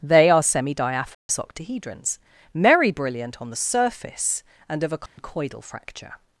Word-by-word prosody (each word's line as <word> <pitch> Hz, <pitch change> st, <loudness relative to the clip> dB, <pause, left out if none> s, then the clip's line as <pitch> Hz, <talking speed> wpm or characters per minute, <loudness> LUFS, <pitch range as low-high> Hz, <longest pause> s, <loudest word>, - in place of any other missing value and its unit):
They 160 Hz, +2 st, +8 dB
are 160 Hz, -1 st, +7 dB
semi 140 Hz, -1 st, +2 dB
diaphanous 130 Hz, -1 st, -3 dB
octahedrons, 220 Hz, +11 st, -7 dB, 0.4 s
merry 325 Hz, -10 st, +6 dB
brilliant 125 Hz, -6 st, -7 dB
on 115 Hz, 0 st, -12 dB
the -, -, -13 dB
surface, 245 Hz, -, 0 dB, 0.3 s
and 155 Hz, +1 st, -5 dB
of 160 Hz, -, -2 dB
a 160 Hz, -, -4 dB
conchoidal 155 Hz, -4 st, -10 dB
fracture. -, -, -15 dB
155 Hz, 140 wpm, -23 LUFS, 130-170 Hz, 0.4 s, They